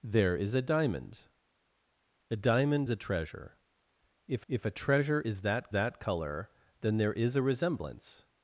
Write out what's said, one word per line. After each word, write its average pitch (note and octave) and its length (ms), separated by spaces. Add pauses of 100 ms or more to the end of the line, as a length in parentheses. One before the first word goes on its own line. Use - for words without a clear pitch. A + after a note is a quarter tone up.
There G2+ 320
is G2+ 200
a C3 80
diamond. B2+ 640 (1040)
A A#2 40
diamond C3+ 540
a A#2+ 80
treasure. - 640 (680)
If - 200
if A#2 200
a G#2+ 40
treasure D3 520
is G2+ 240
that G#2+ 300
that G#2+ 280
color D#2+ 520 (300)
then G#2+ 140
there G#2+ 160
is A#2+ 240
a C3+ 60
resemblance. B2+ 840 (180)